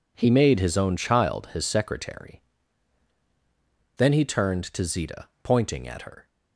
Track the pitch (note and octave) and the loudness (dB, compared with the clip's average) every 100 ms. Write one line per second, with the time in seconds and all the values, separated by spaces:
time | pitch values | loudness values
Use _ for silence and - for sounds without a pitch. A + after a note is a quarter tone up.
0 | _ - A#2+ B2+ C#3+ A2 F#2 G2 F#2+ F2+ | _ 0 4 6 6 4 2 0 0 -2
1 | - B2 G2 - - E2 - G#2+ - - | 0 0 0 -4 -8 -8 -2 -2 -2 -8
2 | - - - - _ _ _ _ _ _ | -10 -14 -20 -20 _ _ _ _ _ _
3 | _ _ _ _ _ _ _ _ _ - | _ _ _ _ _ _ _ _ _ 0
4 | C3+ D3 D3 - G2 F2+ F2 - F2 F#2+ | 2 4 0 0 0 -2 -6 -6 -4 -4
5 | D#2 - - _ - B2 G#2+ C2+ B1 - | -6 -10 -18 _ 0 0 0 -8 -10 -14
6 | - - _ _ _ | -14 -20 _ _ _